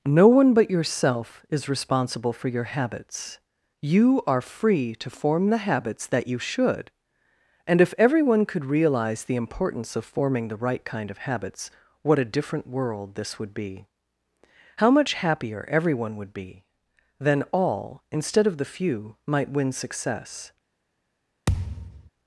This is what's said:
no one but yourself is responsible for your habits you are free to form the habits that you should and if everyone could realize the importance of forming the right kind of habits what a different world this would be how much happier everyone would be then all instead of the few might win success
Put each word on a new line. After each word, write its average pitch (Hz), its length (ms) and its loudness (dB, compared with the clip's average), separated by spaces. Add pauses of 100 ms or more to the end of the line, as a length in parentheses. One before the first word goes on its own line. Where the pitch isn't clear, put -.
no 160 220 8
one 254 280 8
but 220 160 4
yourself 147 800 -2
is 143 180 -2
responsible 127 640 -2
for - 140 -6
your 120 160 -2
habits - 760 -6 (460)
you 226 420 4
are 127 160 2
free 139 540 0
to - 160 -12
form 170 400 0
the 226 80 0
habits 123 480 -2
that 123 200 0
you 123 120 -4
should - 520 -2 (760)
and 175 120 4
if 180 180 6
everyone 247 460 4
could 180 220 -4
realize 131 600 0
the 127 100 -2
importance 117 600 -6
of 113 80 -4
forming 135 440 -2
the 107 80 -8
right 123 280 -4
kind 107 280 -8
of 98 80 -14
habits - 500 -8 (320)
what 151 160 4
a 131 80 0
different 143 400 -4
world 113 480 -6
this - 240 -8
would 104 160 -10
be 98 320 -10 (920)
how 220 120 4
much 277 260 4
happier 117 540 -4
everyone 135 460 0
would 101 180 -10
be 95 300 -12 (560)
then 143 320 2
all 131 500 -2 (100)
instead 208 360 0
of 175 100 -2
the 139 80 -2
few 110 520 -6 (100)
might 143 240 0
win 135 220 -2
success - 800 -8 (1700)